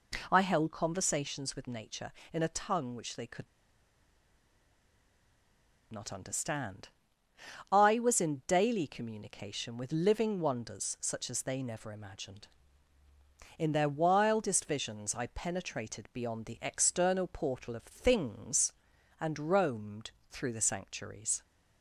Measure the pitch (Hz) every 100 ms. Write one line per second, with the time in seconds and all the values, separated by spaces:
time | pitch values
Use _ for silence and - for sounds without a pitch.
0 | _ - - 180 190 165 156 - 165 175
1 | 185 156 143 - 135 - 127 117 107 -
2 | 110 - - 165 160 - - 185 123 120
3 | 101 - 117 - - _ _ _ _ _
4 | _ _ _ _ _ _ _ _ _ _
5 | _ _ _ _ _ _ _ _ _ 104
6 | 104 95 92 - - 147 113 98 - _
7 | _ _ _ _ - - - 196 208 233
8 | 240 - 165 139 - 180 226 226 143 -
9 | 117 107 - - 104 - - 117 131 160
10 | 185 214 220 196 156 123 110 101 - -
11 | - - - 120 - 131 127 110 110 104
12 | 104 104 - 101 - _ _ _ _ _
13 | - - - _ - - 160 151 147 143
14 | 170 196 214 220 208 180 - 143 - 107
15 | 104 120 120 - 175 180 - 131 113 -
16 | 107 127 117 113 113 113 139 - - -
17 | 180 190 180 - 151 127 - 117 - -
18 | - 240 131 - 104 147 - _ _ _
19 | _ _ 160 147 151 196 165 113 107 104
20 | - _ _ - 131 113 - 101 - -
21 | 101 104 107 - _ _ _ _